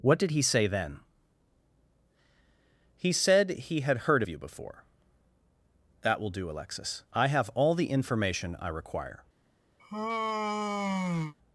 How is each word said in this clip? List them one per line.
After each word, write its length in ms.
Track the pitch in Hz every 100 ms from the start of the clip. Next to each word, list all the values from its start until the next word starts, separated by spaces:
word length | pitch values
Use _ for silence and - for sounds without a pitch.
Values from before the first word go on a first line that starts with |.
What 160 | 127 165
did 140 | 190
he 100 | 151
say 240 | - 120
then?" 340 | 104 98 80 71 - _ _ _ _ _ _ _ _ _ _ _ _ _ _ _ _ _ _ _
"He 140 | 180
said 400 | 170 - 190 196
he 300 | - - 160
had 280 | 135 123 -
heard 140 | 139
of 80 | 98
you 100 | 78
before." 460 | - - - - _ _ _ _ _ _ _ _ _ _ _ _
"That 200 | 113 113
will 80 | 104
do, 220 | 95 87
Alexis; 520 | 76 - - - - _
I 140 | 113 139
have 220 | 143 107
all 180 | - 147
the 160 | 170 165
information 680 | 135 127 117 98 87 87 87
I 80 | 87
require." 560 | 80 - 80 67 - - _ _ _ _ _ - 214 220 226 220 214 208 208 208 202 196 190 185 170 156 - _